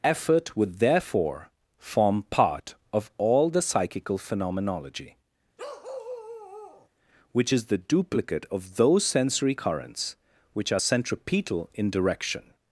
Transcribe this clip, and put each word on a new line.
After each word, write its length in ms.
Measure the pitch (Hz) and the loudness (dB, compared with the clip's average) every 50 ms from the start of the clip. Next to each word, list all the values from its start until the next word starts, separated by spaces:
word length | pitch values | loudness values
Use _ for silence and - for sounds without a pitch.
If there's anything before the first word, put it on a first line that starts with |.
| - | 2
Effort 540 | 147 156 - - - 160 165 - - - | 0 0 0 2 4 4 4 2 0 0
would 220 | 107 107 95 87 95 | 0 0 0 2 2
therefore 720 | 117 123 160 180 - - - 101 82 76 67 71 - - _ _ _ _ _ | 4 4 4 4 2 0 0 0 0 0 -4 -8 -14 -18 _ _ _ _ _
form 460 | _ - - - 113 107 101 101 104 - _ | _ -18 -2 2 4 4 4 4 2 -2 _
part 420 | - - 120 85 76 80 _ - - _ _ _ | 4 4 4 4 2 -4 _ -16 -20 _ _ _
of 200 | - 107 104 - _ - | -2 -2 -2 -2 _ 0
all 320 | 101 110 120 135 156 170 | 2 4 4 4 4 2
the 100 | 160 180 | 0 0
psychical 560 | 175 - - 104 92 87 - 98 - - 98 | -2 0 0 0 0 0 -4 -8 -4 -2 -4
phenomenology, 1000 | 95 - - 113 101 95 90 92 95 98 101 92 82 69 67 - - - - _ _ _ _ _ _ _ _ _ - - 587 523 - - 523 539 523 440 480 508 480 427 440 466 440 415 370 392 427 427 359 302 - _ _ _ _ _ _ _ _ _ _ | -4 -2 -4 -4 -2 -2 -2 -2 -2 -2 -2 -4 -4 -8 -10 -14 -14 -16 -16 _ _ _ _ _ _ _ _ _ -14 -12 -12 -12 -14 -14 -12 -12 -12 -10 -12 -12 -12 -12 -16 -16 -16 -16 -18 -18 -18 -18 -20 -20 -20 _ _ _ _ _ _ _ _ _ _
which 220 | _ 117 123 - 135 | _ -2 0 2 0
is 120 | 123 110 | -2 0
the 120 | - 104 | -2 -2
duplicate 640 | 92 92 - 151 180 185 _ 135 127 - - 85 76 - _ | -2 0 2 2 2 2 _ -2 -2 -2 -2 -4 -6 -4 _
of 240 | - 95 92 92 92 | -8 -8 -8 -8 2
those 300 | - 113 135 170 202 - | 2 4 6 6 4 2
sensory 480 | - - 139 127 135 - - 143 135 | 0 0 0 0 0 -2 0 0 -2
currents 640 | 135 - - 95 80 143 - 120 - - - - - _ _ _ _ _ _ _ _ | -2 -2 -2 -4 -4 -4 -6 -10 -10 -10 -10 -10 -10 _ _ _ _ _ _ _ _
which 200 | 107 101 - 107 | -6 -2 0 0
are 80 | 95 | 0
centripetal 920 | - - 127 123 123 - - - _ - 185 202 190 - 104 82 85 - _ | 2 2 0 0 0 -2 -6 -6 _ -2 -2 -2 0 -2 -4 -4 -6 -8 _
in 180 | - 104 101 | -4 -4 0
direction. 600 | 95 98 92 92 87 - - - - - - _ _ _ _ _ | 0 2 2 0 0 -2 -6 -8 -8 -8 -10 _ _ _ _ _